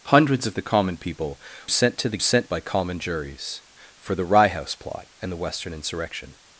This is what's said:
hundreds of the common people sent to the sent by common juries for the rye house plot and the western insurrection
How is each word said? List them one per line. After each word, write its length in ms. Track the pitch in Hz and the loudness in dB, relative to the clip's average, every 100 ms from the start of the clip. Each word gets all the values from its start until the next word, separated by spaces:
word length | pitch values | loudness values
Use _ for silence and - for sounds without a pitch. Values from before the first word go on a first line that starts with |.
hundreds 420 | - 143 151 131 113 | 6 6 6 2 0
of 80 | |
the 80 | 98 | -4
common 360 | - 107 95 85 | 2 2 2 -2
people 420 | 90 76 78 71 - - - | -8 -6 -6 -8 -16 -16 0
sent 280 | - 120 - | 2 2 2
to 120 | 120 | -4
the 80 | 104 | 0
sent 280 | - 123 | 2 2
by 140 | - 85 | 0 -6
common 400 | - 98 90 87 | -2 -2 0 -4
juries 640 | 87 82 71 69 - - - - - | -6 -6 -8 -10 -12 -12 -16 -20 -20
for 200 | - - | -18 -6
the 100 | 92 | -4
rye 240 | 90 104 104 | 6 6 6
house 260 | 87 67 | 2 -8
plot 320 | - - - - - | -10 -10 -12 -16 -10
and 100 | 92 | -8
the 60 | 85 | -4
western 360 | 85 - 90 | -6 -6 -10
insurrection 640 | 80 - 82 80 - 67 - - | -8 -6 -6 -6 -10 -14 -20 -20